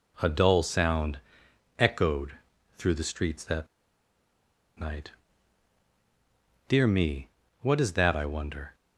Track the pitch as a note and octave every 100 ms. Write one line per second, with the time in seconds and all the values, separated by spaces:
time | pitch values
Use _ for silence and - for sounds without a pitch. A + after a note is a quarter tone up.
0 | _ - F2+ D#2 F#2 F2+ D#2 - E2 D#2+
1 | D2+ C#2+ _ _ _ _ _ - A#2+ -
2 | E2+ C#2+ C#2+ - _ _ _ - F#2 D#2
3 | D#2+ - F2 D#2+ - E2 D2+ _ _ _
4 | _ _ _ _ _ _ _ - D#2+ D2+
5 | - _ _ _ _ _ _ _ _ _
6 | _ _ _ _ _ _ _ C3+ B2 F#2+
7 | E2 C2+ C#2 _ _ _ B2 D3 A#2+ F2
8 | F2 D2+ D2 D2+ D2 C#2+ C#2+ _ _